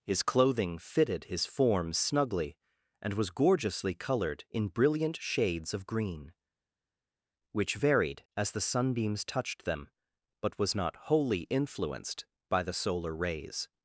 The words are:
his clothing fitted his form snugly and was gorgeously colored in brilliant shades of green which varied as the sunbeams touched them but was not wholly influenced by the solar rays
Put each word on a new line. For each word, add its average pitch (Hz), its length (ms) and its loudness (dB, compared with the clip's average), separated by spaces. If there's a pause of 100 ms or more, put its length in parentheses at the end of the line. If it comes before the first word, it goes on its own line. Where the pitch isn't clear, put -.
his 95 200 -2
clothing 113 560 4
fitted 107 460 0
his 87 200 -4
form 92 480 2
snugly 104 640 0 (440)
and 101 120 -4
was 101 160 0
gorgeously 127 640 2
colored 92 560 -2
in 110 180 -2
brilliant 151 500 2
shades 87 560 -2
of 101 120 -6
green 90 480 -4 (1200)
which 104 240 0
varied 107 480 2 (120)
as 104 160 -2
the 104 100 -6
sunbeams 117 640 0
touched - 400 -6
them 76 240 -4 (520)
but - 160 -4
was 101 160 0
not 90 240 -2
wholly 135 440 0 (100)
influenced 113 760 -4 (240)
by 92 140 2
the 87 100 -4
solar 85 420 -2
rays 80 540 -4 (160)